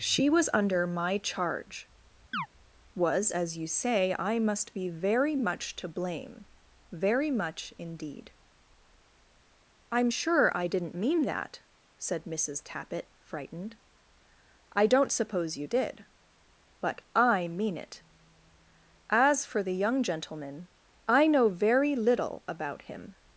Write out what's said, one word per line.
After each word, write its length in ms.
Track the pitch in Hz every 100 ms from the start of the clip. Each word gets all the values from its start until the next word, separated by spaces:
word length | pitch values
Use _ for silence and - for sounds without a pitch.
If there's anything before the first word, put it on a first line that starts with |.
She 300 | - - 277
was 180 | 330 -
under 360 | 214 202 180 175
my 320 | 175 175 202
charge, 680 | - - 175 123 - - - - - - - - - - - - -
was 360 | - 170 160 208
as 260 | 180 170 165
you 100 | 160
say 480 | - 240 220 185 -
I 200 | 185 226
must 360 | 220 208 -
be 160 | 190 180
very 440 | 160 190 233 294
much 400 | 294 208 175 - -
to 120 | 208
blame, 560 | 165 180 160 - - - - _ _ -
very 380 | 165 190 240 302
much 420 | 247 165 - - -
indeed." 540 | 170 165 156 - - _ _ _ _ _ _ _ _ _ _ _ _ _ _ _ _
"I'm 200 | 240 247
sure 440 | - 330 330 220 -
I 100 | 175
didn't 280 | 190 175
mean 300 | 175 226 339
that," 360 | 226 92 - - _ _ _ _
said 260 | - 165
Missus 380 | 160 160 - 147
Tappitt, 500 | - - - 170 - _
frightened. 600 | _ 156 139 165 208 - _ _ _ _ _ _ _ _ _
"I 160 | - 208
don't 240 | 254 277
suppose 460 | - 214 185 165 151
you 100 | 147
did, 380 | 247 240 - - _ _ _ _ _ _ _
but 200 | 175 - _ 220
I 320 | 247 196 170
mean 280 | 170 220 160
it. 280 | - - _ _ _ _ _ _ _ _ _ _ -
As 340 | 220 269 285
for 160 | - 220
the 140 | 190
young 300 | 185 202 269
gentleman, 640 | 233 160 - 156 139 143 180 _ _ _ -
I 180 | 254 311
know 220 | 294 226
very 480 | 175 208 254 294 269
little 480 | 220 233 147 - -
about 360 | 165 151 -
him. 340 | - - 90 - _